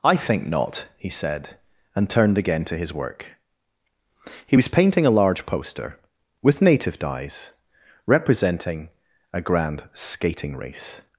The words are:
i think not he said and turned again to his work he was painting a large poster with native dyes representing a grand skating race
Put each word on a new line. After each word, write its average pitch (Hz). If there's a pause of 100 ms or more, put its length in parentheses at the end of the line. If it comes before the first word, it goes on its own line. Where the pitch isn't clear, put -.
i 175
think 107
not 73 (100)
he 95
said 73 (380)
and 101
turned 104
again 85
to 82
his 82
work - (1080)
he 135
was 123
painting 180
a 127
large 98
poster - (420)
with 143
native 170
dyes 69 (540)
representing 90 (440)
a 90
grand 80 (100)
skating -
race - (160)